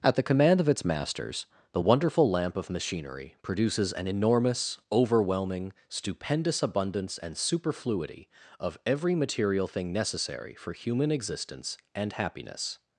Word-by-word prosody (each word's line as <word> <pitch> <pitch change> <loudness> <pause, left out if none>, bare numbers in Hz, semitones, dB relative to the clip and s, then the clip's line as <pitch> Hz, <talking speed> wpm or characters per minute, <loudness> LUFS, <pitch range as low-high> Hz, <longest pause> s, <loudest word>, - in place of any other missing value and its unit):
At 130 -2 +6
the 130 - +3
command 145 +7 +7
of 175 - +2
its 145 - +4
masters 80 -5 -3 0.3
the - - 0
Wonderful 140 - +5
Lamp 90 0 0
of - - -5
Machinery 70 -6 -6
produces 105 -1 0
an 90 +1 -5
enormous, 120 +5 +2
overwhelming, 95 -5 +2 0.2
stupendous 155 +1 -1
abundance 100 -5 -2
and 85 -2 -10
superfluity 155 - -2 0.3
of - - -5
every 175 +7 +2
material 105 - +1
thing 90 -3 -5
necessary 110 0 -3
for - - -9
human 135 +6 -1
existence 105 - -4 0.2
and 105 0 -4
happiness. - - -5
105 Hz, 135 wpm, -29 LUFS, 95-140 Hz, 0.3 s, command